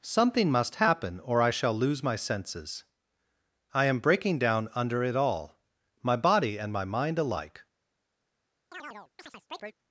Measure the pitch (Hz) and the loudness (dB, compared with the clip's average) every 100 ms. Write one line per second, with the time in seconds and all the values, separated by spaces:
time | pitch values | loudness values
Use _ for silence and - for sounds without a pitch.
0 | - 220 240 240 190 127 117 - 220 165 | 0 2 4 4 4 4 2 2 2 2
1 | 92 90 123 117 120 117 123 110 135 143 | -2 -6 0 4 4 2 0 2 0 0
2 | 135 110 - 104 90 87 76 - _ _ | -2 -4 -2 -4 -4 -12 -12 -14 _ _
3 | _ _ _ _ _ _ _ 135 139 127 | _ _ _ _ _ _ _ 0 2 2
4 | 139 196 202 160 120 110 110 123 120 120 | 2 2 0 0 2 2 -2 -4 -2 0
5 | 127 127 139 87 78 _ _ _ _ _ | 0 0 0 -2 -8 _ _ _ _ _
6 | 123 123 165 208 123 104 107 104 95 110 | -2 2 2 2 0 -4 -4 -4 -2 -2
7 | 147 165 143 87 78 - _ _ _ _ | -2 -2 -2 -2 -6 -18 _ _ _ _
8 | _ _ _ _ _ _ _ 359 294 208 | _ _ _ _ _ _ _ -16 -16 -16
9 | 180 - 320 208 _ 349 214 _ _ | -18 -20 -20 -20 _ -14 -14 _ _